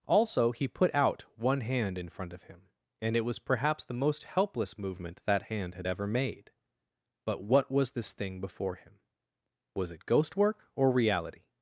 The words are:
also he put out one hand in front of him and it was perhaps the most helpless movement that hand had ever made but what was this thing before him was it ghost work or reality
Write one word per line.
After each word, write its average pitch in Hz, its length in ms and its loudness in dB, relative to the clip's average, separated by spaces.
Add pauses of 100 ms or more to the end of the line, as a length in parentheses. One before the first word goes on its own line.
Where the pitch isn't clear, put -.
also 143 460 4
he 131 160 -2
put - 260 2
out 135 320 0 (120)
one 131 240 0
hand 110 360 -2
in 87 120 -8
front 87 240 -10
of 85 100 -16
him - 260 -20 (300)
and 113 160 -2
it 117 60 2
was 113 180 -4
perhaps 147 440 -2
the - 100 -10
most 139 300 0
helpless 151 540 -2
movement 92 480 -6
that 101 180 2
hand 95 320 -6
had 92 140 -6
ever 95 200 -2
made 120 460 -4 (720)
but 98 200 -4
what 127 260 4
was 135 220 0
this - 220 -8
thing 95 260 -6
before 92 360 -4
him 101 240 -20 (760)
was 90 180 -2
it 82 140 -16
ghost 135 300 2
work 208 380 0
or 135 160 4
reality 101 580 0 (140)